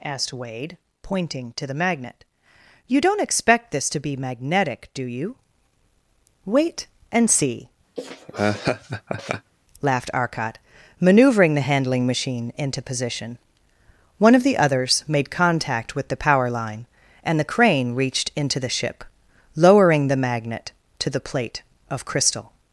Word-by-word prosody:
asked 140 Hz, -4 st, -4 dB
Wade, 125 Hz, +7 st, -11 dB, 0.3 s
pointing 150 Hz, -11 st, -6 dB
to 145 Hz, -, -7 dB
the 135 Hz, -, -8 dB
magnet. 160 Hz, -7 st, -4 dB, 0.6 s
"You 275 Hz, +3 st, +2 dB
don't 385 Hz, +3 st, +2 dB
expect 235 Hz, -5 st, +3 dB
this 140 Hz, -4 st, -1 dB
to 155 Hz, -, -3 dB
be 145 Hz, -1 st, -6 dB
magnetic, 135 Hz, +9 st, -3 dB
do 135 Hz, -, -7 dB
you?" 130 Hz, -, -8 dB, 1.1 s
"Wait 285 Hz, -, -1 dB, 0.2 s
and 230 Hz, -1 st, +3 dB
see!" 130 Hz, -, +2 dB, 2.1 s
laughed 130 Hz, -3 st, -1 dB
Arcot, 115 Hz, -2 st, -4 dB, 0.4 s
maneuvering 190 Hz, -, +7 dB
the 145 Hz, -1 st, -1 dB
handling 130 Hz, -3 st, +1 dB
machine 125 Hz, -2 st, -3 dB
into 135 Hz, -2 st, -5 dB
position. 120 Hz, -3 st, -6 dB, 0.8 s
One 225 Hz, +4 st, +8 dB
of 260 Hz, -, +4 dB
the 275 Hz, -2 st, +2 dB
others 130 Hz, -3 st, +3 dB
made 145 Hz, -3 st, -1 dB
contact 160 Hz, -10 st, 0 dB
with 135 Hz, -, -5 dB
the 135 Hz, -, -4 dB
power 135 Hz, -3 st, +2 dB
line, 115 Hz, -1 st, -7 dB, 0.4 s
and 165 Hz, -2 st, 0 dB
the 150 Hz, -, 0 dB
crane 145 Hz, -, +3 dB
reached 130 Hz, 0 st, -1 dB
into 145 Hz, -1 st, -2 dB
the 130 Hz, -2 st, -5 dB
ship, -, -, -4 dB, 0.5 s
lowering 175 Hz, -4 st, +7 dB
the 140 Hz, -, +1 dB
magnet 120 Hz, -3 st, -4 dB, 0.3 s
to -, -, -1 dB
the -, -, -4 dB
plate -, -, -7 dB, 0.3 s
of -, -, -7 dB
crystal. -, -, 0 dB
140 Hz, 135 wpm, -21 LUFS, 125-180 Hz, 2.1 s, One